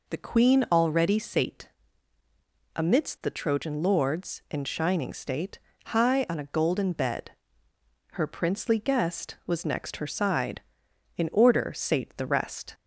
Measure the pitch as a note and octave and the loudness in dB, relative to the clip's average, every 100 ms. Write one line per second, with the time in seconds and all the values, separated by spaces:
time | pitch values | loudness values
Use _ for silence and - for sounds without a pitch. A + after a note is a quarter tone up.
0 | _ D#3+ - A3+ B3 C4+ - E3+ E3 D#3+ | _ -8 0 4 6 6 4 2 4 2
1 | E3+ G#3+ - D#3+ C3 _ - _ _ _ | 2 0 0 0 -2 _ -20 _ _ _
2 | _ _ _ _ _ _ _ - D#3+ B3+ | _ _ _ _ _ _ _ -4 2 2
3 | - - - - E3 C#3+ D#3+ D3 F3 F#3 | 0 -6 -6 -4 -2 -2 -2 -2 0 2
4 | C3+ E3 - - _ D3 C#3 - E3 F#3 | 2 -2 -6 -12 _ -6 -4 -2 0 0
5 | B2+ - - C3+ F#3 - _ _ - A3+ | -4 -6 -6 -6 -6 -12 _ _ -4 0
6 | A#3+ C4+ - E3 D3 D#3+ D#3+ F3+ G3 E3 | 2 0 -2 -6 -2 0 2 2 -2 0
7 | C3 - - _ _ _ _ _ _ _ | -2 -2 -10 _ _ _ _ _ _ _
8 | _ - D#3 - E3+ G3 - A3+ - C4 | _ -6 -4 -2 -2 -2 0 0 2 0
9 | F3 - - - - E3+ D#3 B2+ - - | 0 -4 -12 -14 -4 -2 -2 -4 -6 -8
10 | D3 - G3+ D3+ B2 - _ _ _ _ | -8 -2 0 0 -2 -8 _ _ _ _
11 | _ - E3 - B3 D#3+ - - - C#3+ | _ -4 0 6 6 6 0 -4 0 0
12 | - - C3 C#3 - - - - | -2 -6 -2 0 -2 -10 -14 -18